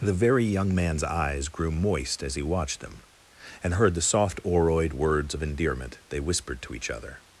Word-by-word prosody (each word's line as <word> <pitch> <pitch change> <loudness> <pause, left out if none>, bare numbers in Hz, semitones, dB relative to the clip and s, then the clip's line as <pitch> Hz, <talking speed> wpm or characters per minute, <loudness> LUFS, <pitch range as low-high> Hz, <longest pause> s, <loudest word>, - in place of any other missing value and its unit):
The 105 - +2
Very 120 +6 +4
Young 100 -2 +1
Man's 85 -4 +1
eyes 70 -1 -1
grew 80 +1 -3
moist 80 -4 -1
as 70 - -4
he 70 - -3
watched 80 -2 -2
them, - - -15 0.6
and 90 -2 0
heard 90 - +5
the 85 - -3
soft 95 0 +3
Oroid 80 -2 +3
words 75 +2 0
of 75 - -6
endearment 65 -4 -3
they - - -4
whispered 85 +5 -2
to - - -11
each - - -5
other. - - -9
80 Hz, 195 wpm, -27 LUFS, 75-90 Hz, 0.6 s, heard